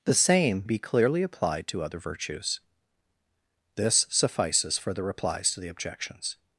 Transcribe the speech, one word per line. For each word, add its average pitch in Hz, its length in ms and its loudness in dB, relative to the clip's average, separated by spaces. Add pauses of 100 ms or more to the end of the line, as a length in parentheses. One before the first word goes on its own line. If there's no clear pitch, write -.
The 143 100 4
same 131 500 4
be 110 160 0
clearly 135 440 4
applied 80 460 -2
to 90 140 -4
other 76 160 -6
virtues. - 600 -8 (1160)
This 110 340 2
suffices - 680 0
for - 160 -4
the 92 100 -4
Replies 90 520 -2
to 101 60 -12
the 90 80 -8
Objections. - 680 -10 (220)